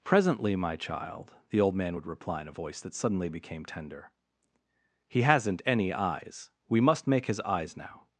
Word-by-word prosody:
"Presently, 180 - +4
my 85 -3 -2
child," 80 - -8
the 105 - +3
old 95 -1 +3
man 90 -2 -2
would 85 - -8
reply 85 -4 -6
in 75 - -13
a - - -13
voice 75 - -9
that - - -12
suddenly 90 -4 -1
became 80 -1 -11
tender. 75 -3 -12 1.0
"He 125 - +1
hasn't 120 - +4
any 110 -8 +2
eyes; - - -4 0.2
we 115 0 +4
must 155 +3 +4
make 130 -1 +3
his 110 - -2
eyes - - -3
now." - - -16
95 Hz, 185 wpm, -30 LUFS, 85-125 Hz, 1.0 s, Presently